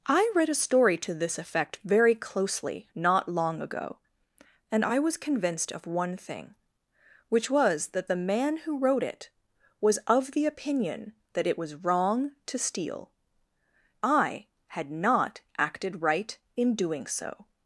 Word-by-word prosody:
I 430 +5 +5
read 330 -3 +4
a 305 - +1
story 255 -9 +5
to 175 - -5
this 170 0 -2
effect 160 -2 -3
very 230 +4 +6
closely 195 -3 -4
not 175 +2 +3
long 165 -2 -1
ago, - - -8 0.7
and 220 0 +3
I 235 - +1
was 320 +3 +2
convinced 190 - -1
of - - -11
one 180 +1 -3
thing, - - -12 0.7
which 230 +2 +2
was 225 - +3
that 185 -1 -4
the 185 - +1
man 215 - 0
who 310 -2 -5
wrote 260 -1 +3
it - - -7 0.5
was 210 0 +4
of 260 +5 +4
the 300 +1 +1
opinion 270 -7 -3 0.2
that 170 - 0
it - - +1
was 160 -3 -7
wrong 185 - +1 0.2
to 255 - -4
steal, 255 - -4 0.9
I - - +2 0.2
had 160 -4 -7
not 235 - +1 0.2
acted 190 -3 -2
right 165 +10 0 0.2
in 245 -1 +2
doing 170 -7 -3
so. - - -6
210 Hz, 155 wpm, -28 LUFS, 175-265 Hz, 0.9 s, very